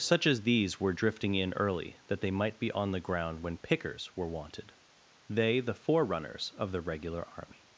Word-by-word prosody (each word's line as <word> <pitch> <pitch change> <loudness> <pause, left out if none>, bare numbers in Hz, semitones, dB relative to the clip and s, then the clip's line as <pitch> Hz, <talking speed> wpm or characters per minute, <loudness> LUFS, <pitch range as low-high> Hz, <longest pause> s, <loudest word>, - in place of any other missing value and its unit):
Such 175 -1 +5
as 135 -7 +6
these 110 -4 +3
were 95 -1 +2
drifting 110 +1 +1
in 95 -1 +2
early 100 -4 -1
that - - -2
they 95 - 0
might 105 +3 0
be 115 0 -1
on 100 -1 -1
the 95 - -2
ground 85 -2 -3
when 85 -1 -4
pickers - - -2
were 90 -3 -3
wanted. 80 -2 -10 0.6
They 115 +3 +4
the 120 -4 -2
forerunners 150 - +1
of 105 -3 -3
the 90 -2 -2
regular 85 0 -5
army. - - -16
95 Hz, 195 wpm, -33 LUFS, 85-110 Hz, 0.6 s, as